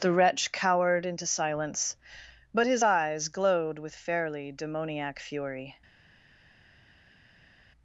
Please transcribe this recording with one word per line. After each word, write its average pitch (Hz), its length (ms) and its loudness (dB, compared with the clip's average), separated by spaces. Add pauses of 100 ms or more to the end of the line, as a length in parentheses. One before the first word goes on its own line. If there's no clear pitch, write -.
The 185 100 4
wretch 180 400 4
cowered 175 540 2
into 175 220 -4
silence, 151 680 -2 (600)
but 233 100 4
his 240 220 2
eyes 156 460 2
glowed 170 500 2
with 151 160 -12
fairly 151 580 -4
demoniac 151 680 -6
fury. 139 580 -8 (2000)